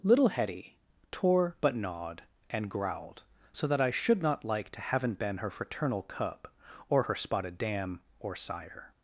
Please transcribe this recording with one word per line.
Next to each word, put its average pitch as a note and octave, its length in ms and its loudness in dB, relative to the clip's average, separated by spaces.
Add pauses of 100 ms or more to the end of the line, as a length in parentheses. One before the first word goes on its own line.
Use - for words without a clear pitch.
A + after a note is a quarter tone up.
Little A#3+ 260 8
Hetty G2 480 -4 (340)
tore F3+ 500 4
but C3 140 2
gnawed, E2+ 480 -6 (260)
and G#2+ 200 -2
growled, F#2+ 540 -4 (280)
so - 160 -2
that C#3 120 2
I C3 120 4
should G#3 300 2
not D#3 220 0
like G#2+ 280 -2
to - 100 -10
haven't B2 380 0
been G2+ 180 -2
her G2+ 120 -4
fraternal A2+ 520 -2
cub, - 460 -6 (420)
or C3+ 140 4
her A2 140 -2
spotted F#2+ 420 -4
dam G2 420 -2 (200)
or G2 160 -6
sire. - 580 -10 (100)